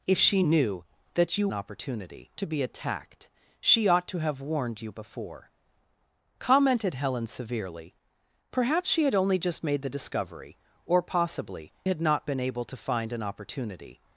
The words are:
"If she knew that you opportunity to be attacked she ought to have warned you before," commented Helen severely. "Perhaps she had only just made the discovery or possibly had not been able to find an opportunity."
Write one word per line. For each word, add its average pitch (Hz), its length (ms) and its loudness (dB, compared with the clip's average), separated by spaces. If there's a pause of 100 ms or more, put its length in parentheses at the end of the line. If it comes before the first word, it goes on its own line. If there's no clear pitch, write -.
"If 185 100 4
she - 260 4
knew 131 400 4 (300)
that 170 240 2
you 208 140 2
opportunity 101 800 -6
to - 120 -6
be 151 160 -2
attacked - 680 -6 (300)
she 226 280 6
ought 175 200 4
to 175 120 -4
have 151 220 0
warned 135 400 0
you 110 100 -6
before," 98 580 -10 (920)
commented 254 560 4
Helen 127 320 -2
severely. 95 680 -6 (580)
"Perhaps 269 380 0
she 320 140 2
had 262 120 2
only 190 220 2
just 175 260 -2
made 143 180 0
the 139 80 -4
discovery 90 680 -6 (280)
or 180 160 2
possibly 123 680 -4 (140)
had 175 160 0
not 151 240 2
been 135 140 -2
able 123 260 -2
to - 100 -10
find 117 360 -2
an 117 100 -4
opportunity." 101 800 -8 (160)